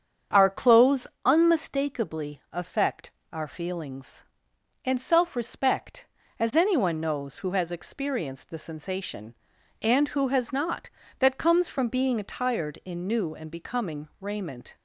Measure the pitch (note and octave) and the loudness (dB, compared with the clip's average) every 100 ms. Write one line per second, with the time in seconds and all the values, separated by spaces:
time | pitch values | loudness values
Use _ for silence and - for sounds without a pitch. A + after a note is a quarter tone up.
0 | _ _ _ G3 G3 - B3 A3+ C4 C#4 | _ _ _ 4 4 4 6 8 8 4
1 | - _ A#3+ D#4+ E4+ E4 - C#4 C#4+ - | -4 _ 2 6 6 4 0 -4 -2 -2
2 | F3+ D#3+ D3 D3 _ E3+ F3 A3 E3+ - | -4 -4 -6 -10 _ -8 -4 0 0 -2
3 | - _ _ E3 D3+ - F3 F3 D3 C3+ | -20 _ _ -8 -8 -6 -6 -4 -6 -10
4 | - - _ _ _ _ _ _ - B3+ | -12 -20 _ _ _ _ _ _ -2 -2
5 | - E4+ F4 A#3+ A3+ - C4+ D3 - - | 2 2 2 -4 -8 -2 0 0 -6 -20
6 | - _ _ _ A3+ C4+ F#4+ E4+ F#3 D#3+ | -20 _ _ _ 0 2 2 2 2 0
7 | D#3+ D3 C#3 - F#3 F#3+ E3+ E3+ - - | -2 -2 -6 -6 -2 -2 -2 -6 -10 -6
8 | C#4 C4 C#3+ C3+ - D#3+ - D#3 - F#3 | -4 -2 -4 -8 -10 -10 -8 -8 -6 -6
9 | F#3 G#2+ A2 - _ _ _ _ A3 C4 | -6 -10 -12 -18 _ _ _ _ 0 2
10 | D4 C#4+ C4+ C4+ A#3 C4 E4+ - - _ | 2 0 2 0 0 -4 -4 -6 -10 _
11 | - _ C4 - E4 E4+ F4 - B3 B3+ | -20 _ 0 2 2 4 2 -2 -2 0
12 | C4 A#3 G3 - B3+ A3+ D3+ D3 - E3+ | 0 -2 -4 -4 -2 -2 -4 -8 -10 -6
13 | F3+ A#3 E3+ D#3+ D#3 E3+ - B3 G3 D3 | -2 -2 -2 -6 -10 -10 -6 -4 -4 -6
14 | D3+ _ G3 G#3 F3+ B2 - - | -10 _ -6 -6 -6 -8 -14 -18